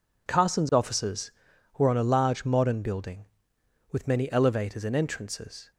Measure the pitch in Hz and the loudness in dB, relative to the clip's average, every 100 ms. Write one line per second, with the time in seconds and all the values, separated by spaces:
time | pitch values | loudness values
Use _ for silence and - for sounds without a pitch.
0 | _ _ - 180 180 - 147 127 - - | _ _ -2 0 2 0 2 2 2 -4
1 | 104 95 - _ _ _ _ - 135 120 | -4 -6 -12 _ _ _ _ 0 2 4
2 | 117 131 131 127 131 127 127 113 104 98 | 2 4 2 0 0 2 2 0 -4 -6
3 | 95 95 104 _ _ _ _ _ _ 135 | -6 -14 -18 _ _ _ _ _ _ -6
4 | - 123 131 123 131 110 104 107 107 131 | 0 -2 2 4 4 2 -4 -4 -2 -2
5 | 156 - 101 - - - - | -2 -6 -10 -12 -12 -16 -20